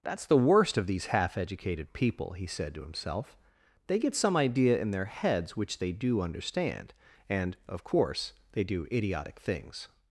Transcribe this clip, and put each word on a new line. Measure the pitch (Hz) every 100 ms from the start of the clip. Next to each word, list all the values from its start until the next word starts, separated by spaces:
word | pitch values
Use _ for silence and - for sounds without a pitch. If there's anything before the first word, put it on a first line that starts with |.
'That's | - 185
the | - 143
worst | 127 202 196 -
of | 95
these | 95 -
half | 107 87 -
educated | 92 98 98 80 76
people,' | - 120 - -
he | 87 92
said | - 78
to | 78
himself; | 69 - - 85 143 - _ _ _ _ -
'they | 196
get | 285
some | - 208
idea | 175 135 123 127 120
in | 104
their | 95
heads | 98 - 202 95 82
which | - 101 -
they | 90
do | 90 127 113
understand, | 87 92 - - 170 52 98 - - - -
and, | 98 92 90 -
of | 92
course, | - 170 87 - - - _
they | 113
do | 95 92 76
idiotic | 120 104 82 - -
things....' | - 82 - - - _ _